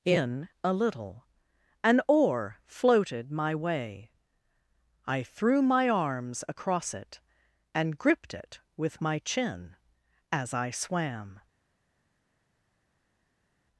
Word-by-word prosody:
In 160 -3 +1
a 185 +1 +2
little 225 +3 -3 0.6
an 235 +3 +7
oar 120 - +3
floated 190 - +2
my 155 0 -1
way: 125 -11 -4 1.0
I 130 0 -1
threw 235 - +2
my 260 -1 +5
arms 130 - -1
across 180 -4 -3
it - - -14 0.6
and 160 -1 -1
gripped 305 +4 +2
it - - -14
with 160 0 -4
my 155 -1 -1
chin 150 - -4 0.6
as 125 -1 -2
I 125 0 -2
swam. 115 - -4
155 Hz, 100 wpm, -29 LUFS, -, 1.0 s, an